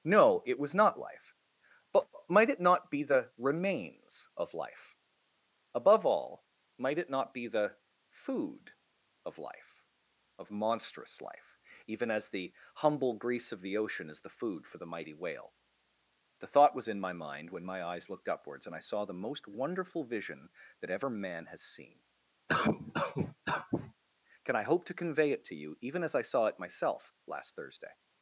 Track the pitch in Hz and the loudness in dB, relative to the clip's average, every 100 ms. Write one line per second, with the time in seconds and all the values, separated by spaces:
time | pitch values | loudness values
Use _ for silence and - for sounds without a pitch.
0 | 156 202 127 90 123 127 143 175 214 - | 6 8 10 8 0 -2 0 6 4 4
1 | 62 - - _ _ _ _ _ _ 196 | -10 -12 -20 _ _ _ _ _ _ 4
2 | - - - 190 233 220 180 180 - 143 | 4 -16 4 6 6 6 6 6 4 -4
3 | 139 127 117 - 127 160 196 156 82 55 | 4 2 2 -2 0 0 0 -2 -6 -14
4 | - - - - 87 82 64 - - _ | -10 -8 -8 -6 -6 -4 -8 -10 -20 _
5 | _ _ _ _ _ _ _ 123 131 214 | _ _ _ _ _ _ _ 2 6 8
6 | 160 87 62 90 _ _ _ - 127 151 | 6 2 0 -12 _ _ _ -4 -2 -2
7 | 151 135 - 123 120 107 104 - _ _ | -2 -2 -2 -6 -2 2 0 -2 _ _
8 | _ - - 254 98 - - - _ _ | _ -12 -4 -2 -4 -8 -20 -20 _ _
9 | _ _ 85 80 65 - - - _ _ | _ _ -12 -10 -12 -12 -20 -20 _ _
10 | _ _ _ - 90 104 110 113 - - | _ _ _ -18 -12 -2 0 0 -4 -12
11 | - - - - - _ - - - 110 | -16 -14 -14 -14 -20 _ -20 -20 -10 -4
12 | 117 107 - 98 90 - - - 151 139 | 0 0 -2 -6 -8 -12 -20 0 2 4
13 | 127 110 123 123 - 104 95 101 107 - | 0 0 -2 -2 -4 -6 -2 -2 -2 -4
14 | 80 76 - - 117 85 - 87 85 85 | -8 -12 -14 -6 -4 -4 -10 -14 -10 -10
15 | 78 76 87 67 - _ _ _ _ _ | -10 -8 -6 -6 -12 _ _ _ _ _
16 | _ _ _ _ 113 143 147 131 113 101 | _ _ _ _ 2 6 6 4 -4 -4
17 | 92 87 76 71 82 90 90 92 87 87 | -4 -6 -8 -10 -10 -10 -8 -6 -6 -6
18 | - 95 - 82 - 69 87 80 - 104 | -8 -10 -6 -6 -6 -14 -12 -12 -6 -4
19 | 101 90 107 147 - 107 143 180 180 170 | -4 -6 -8 -8 -12 -6 -4 -4 -6 -8
20 | 123 113 95 69 78 - - - - 95 | -4 -6 -6 -12 -16 -20 -20 -12 -6 -2
21 | 135 110 95 85 78 78 - - 67 _ | -2 -4 -6 -8 -10 -10 -8 -8 -10 _
22 | _ _ _ _ _ 147 - - - - | _ _ _ _ _ 0 0 -2 -6 -4
23 | 571 - - - - - - - - _ | -4 -2 -6 -6 -6 -6 -2 -4 -6 _
24 | _ _ _ - - 117 104 175 - 180 | _ _ _ -12 -2 -2 2 0 0 -6
25 | 170 147 151 127 - 78 76 78 123 170 | -2 2 2 0 -4 -10 -10 -8 -6 -4
26 | 165 135 117 127 107 - 90 - 156 - | 0 -2 0 2 2 0 -8 -2 -2 -2
27 | - _ - 73 - - 67 - - - | -10 _ -12 -10 -10 -12 -12 -12 -16 -18
28 | _ _ | _ _